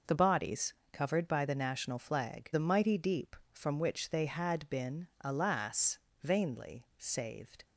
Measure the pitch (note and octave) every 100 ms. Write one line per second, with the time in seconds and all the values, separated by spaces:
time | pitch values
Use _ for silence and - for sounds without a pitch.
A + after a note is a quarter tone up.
0 | - D#3 F#3 E3+ - A2 - - _ -
1 | C#3 E3 E3+ D3+ C#3 C#3 C3 C3 - B2
2 | - D3 A2+ - - D#3 D#3+ G3 G#3+ G3+
3 | F3 E3+ - - - - D3+ D3 E3 -
4 | - D#3+ D3+ E3 F3 E3+ D3 C3+ B2+ D3+
5 | F3 _ C#3 C#3 F#3+ C#3 G#2 - - -
6 | _ _ C#3+ G3 F3 A2+ - A#2 - _
7 | - - A2+ A2 A2+ - -